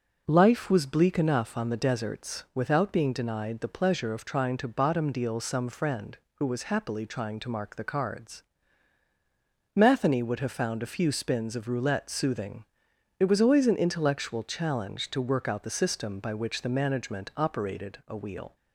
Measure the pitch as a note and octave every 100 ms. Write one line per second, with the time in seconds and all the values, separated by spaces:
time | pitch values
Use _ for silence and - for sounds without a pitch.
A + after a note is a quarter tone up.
0 | _ _ - D#3+ G3+ A#3+ - F#3 C#3 D3+
1 | F3+ F3+ D#3+ C3+ A2 - A#2 A#2 C3+ A#2+
2 | A2 G#2+ - - - C3 B2 D3+ G3+ F#3
3 | C#3+ B2 A#2 A2 G#2+ A2+ - - F#3 F3
4 | A2+ A2+ - C#3+ B2+ B2+ B2+ A2+ C#3 E3
5 | D3+ B2 A#2+ A2+ - C3 B2 - D#3 A#2+
6 | G#2+ - _ _ C#3 B2 - G#3 - G#2+
7 | A2 - A2 A2 B2 A2+ G#2 - A2 C#3+
8 | A#2+ G#2 A2+ - _ _ _ _ _ _
9 | _ _ _ _ _ _ _ - A3 C4+
10 | F3+ B2+ A#2 A#2+ C3 - A#2 A2+ A#2 -
11 | E3 - - B2 A2+ A#2 A2 B2 C3+ C3+
12 | - - C#3 A#2+ G2+ G2+ - _ _ _
13 | _ _ F#3+ G3+ A3+ C#4+ B3+ F#3 F3 E3+
14 | D3 C#3 - A#2 A2 - E3 C3 G2 G#2+
15 | - C3+ B2 C3 - G#2 A2+ - F#3 -
16 | A2 G2 A2+ G#2+ A2+ - B2 B2+ C#3 C3+
17 | - G2 F#2+ - D#3 - G2+ G2 G2 -
18 | _ G#2+ G#2 F2+ - _ _